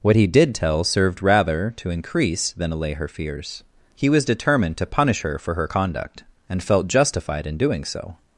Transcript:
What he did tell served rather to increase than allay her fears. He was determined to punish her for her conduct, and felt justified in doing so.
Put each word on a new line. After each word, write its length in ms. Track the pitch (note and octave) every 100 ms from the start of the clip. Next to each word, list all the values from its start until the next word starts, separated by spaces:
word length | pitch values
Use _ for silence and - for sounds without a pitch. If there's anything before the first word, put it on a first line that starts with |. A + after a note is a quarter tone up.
What 140 | G#2
he 100 | G#2+
did 300 | G2 B2+ D#3+
tell 280 | A2 D#2+ D#2
served 380 | F2 G2+ F#2+ F2
rather 500 | F#2+ G#2 E2+ D#2+ G#2+ A#2
to 120 | F#2
increase 600 | E2+ - E3+ A2+ E2+ -
than 200 | - E2+
allay 220 | D#2+ D#2
her 140 | D2+ D2+
fears. 560 | - D2+ C#2+ - - _ _ _
He 160 | _ C#3
was 160 | D3+
determined 520 | C3+ A2+ - C#3+ E2+ D#2+
to 80 |
punish 360 | F#2 - C#3+ G#2
her 160 | D#2+ C#2+
for 160 | -
her 140 | E2+
conduct, 580 | D#2 G2 F#2+ C#2 - - - _ _
and 160 | F#2
felt 240 | - G2+ F2+
justified 580 | B2 C#3+ - - D2+
in 120 | D2+ D#2
doing 260 | C#3+ F2+
so. 320 | - - - E2+ _